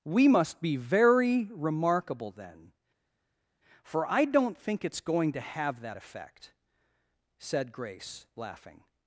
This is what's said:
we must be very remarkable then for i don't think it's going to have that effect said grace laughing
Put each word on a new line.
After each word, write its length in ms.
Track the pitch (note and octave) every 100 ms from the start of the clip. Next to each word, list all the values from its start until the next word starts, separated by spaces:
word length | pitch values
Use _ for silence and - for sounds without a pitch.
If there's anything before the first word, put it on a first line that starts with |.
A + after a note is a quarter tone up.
we 240 | D3+ G3 C#4
must 340 | G#3+ D#3 -
be 140 | E3
very 680 | C#3 B2 F#3+ A#3+ B3 B3 B3
remarkable 840 | G#3 G#3 D#3 D#3 E3+ F3 - B2+ G#2+
then 400 | F#2+ F#2 E2 E2 _ _ _ _ _ _ _ _ _ _ -
for 220 | - D#3+ D#3
i 160 | A#3 D4
don't 300 | C#4 B3 F3+
think 280 | - G#3+
it's 160 | F3 -
going 320 | - E3 D#3+
to 100 | C3+
have 380 | - D#3+ D3 A#2+
that 180 | A2+ G2
effect 560 | - G2+ C#2+ _ - _ _ _ _ _ _ _ _ _
said 340 | - D3 B2
grace 540 | B2 A#2 F#2 - - _ -
laughing 480 | A2 F2 E2+ D#2 _ _